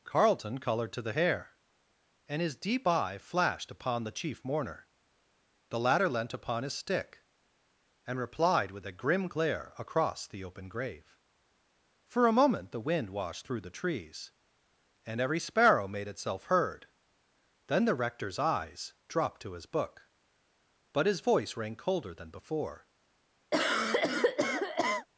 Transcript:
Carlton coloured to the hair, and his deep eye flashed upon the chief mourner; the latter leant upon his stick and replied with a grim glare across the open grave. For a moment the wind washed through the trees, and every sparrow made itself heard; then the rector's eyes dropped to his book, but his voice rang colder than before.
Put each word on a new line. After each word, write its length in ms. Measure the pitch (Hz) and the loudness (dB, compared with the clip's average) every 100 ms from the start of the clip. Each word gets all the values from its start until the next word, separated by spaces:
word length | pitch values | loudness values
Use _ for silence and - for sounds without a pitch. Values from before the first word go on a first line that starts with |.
Carlton 540 | - 151 214 180 104 135 | 0 4 4 4 -2 -4
coloured 340 | - 117 113 | 0 0 -2
to 80 | - | -4
the 120 | 110 | -2
hair, 380 | 123 175 104 - _ _ _ _ _ _ _ - | 2 2 0 -4 _ _ _ _ _ _ _ -8
and 140 | 151 | -4
his 140 | 170 | -4
deep 320 | 127 190 254 185 | -4 -4 0 2
eye 300 | 165 95 98 | 2 0 -6
flashed 540 | - 175 165 85 - | -4 2 2 0 -10
upon 320 | - 131 120 | -6 -2 -2
the 140 | 110 - | -2 -6
chief 260 | 160 113 | -6 -6
mourner; 460 | 131 151 110 78 - _ _ _ _ _ _ _ _ | -4 -4 -4 -10 -18 _ _ _ _ _ _ _ _
the 100 | 117 | 0
latter 300 | 151 156 185 | 2 4 4
leant 240 | 120 120 | 0 -2
upon 300 | 120 - 117 | -6 -4 -4
his 100 | 139 | -4
stick 460 | - - 175 - - _ _ _ _ _ _ _ _ - | -8 -2 -4 -4 -16 _ _ _ _ _ _ _ _ -6
and 100 | 127 | -4
replied 540 | 120 - 170 165 98 | -4 2 4 4 0
with 120 | 98 | -6
a 160 | 92 90 | -10 -4
grim 280 | 127 185 185 | 0 2 0
glare 460 | 151 160 92 - - | -2 -2 -2 -6 -12
across 480 | 117 160 160 - | -2 0 0 -2
the 180 | - 98 | -12 -10
open 240 | 92 95 92 | -10 -10 -10
grave. 520 | 113 127 80 - _ _ _ _ _ _ _ _ _ | -6 -6 -8 -18 _ _ _ _ _ _ _ _ _
For 220 | _ 240 | _ 4
a 120 | 233 220 | 6 6
moment 340 | 277 135 92 | 6 4 -4
the 120 | 120 | -6
wind 280 | 117 170 104 | 0 0 0
washed 340 | 98 90 - | -2 -4 -6
through 160 | - 120 | -6 -6
the 160 | 90 - | -6 -6
trees, 540 | 180 135 80 - - _ _ _ _ _ _ _ | -4 -4 -8 -14 -16 _ _ _ _ _ _ _
and 160 | - 113 | -8 -2
every 180 | 131 165 | 0 0
sparrow 480 | - - 233 135 98 | 0 6 6 6 2
made 200 | 101 101 | -6 -6
itself 380 | 98 117 95 | -6 -6 -6
heard; 420 | - 185 117 76 - _ _ _ _ _ _ _ - | 2 2 2 -4 -18 _ _ _ _ _ _ _ -2
then 180 | 147 | 2
the 80 | 233 | 2
rector's 460 | 139 120 - 101 92 | 2 -2 -2 -6 -2
eyes 540 | 151 113 80 78 - _ _ | 0 0 -4 -10 -14 _ _
dropped 320 | 165 143 - | 0 0 -4
to 100 | 101 | -12
his 140 | 87 - | -12 -4
book, 420 | 160 113 - _ _ _ _ _ _ _ _ _ | -4 -4 -8 _ _ _ _ _ _ _ _ _
but 120 | - | 0
his 140 | 180 180 | 2 2
voice 360 | - 190 104 | 4 2 2
rang 200 | - 107 | -6 -6
colder 400 | 113 - 190 104 | -4 -2 -2 -2
than 160 | 85 82 | -12 -14
before. 560 | 92 - 156 104 76 _ _ _ _ _ _ _ - - - 226 - 294 - - - - 294 392 659 988 988 - | -14 -6 -4 -4 -8 _ _ _ _ _ _ _ 0 2 0 2 0 0 2 2 2 -2 0 -2 0 0 -2 -6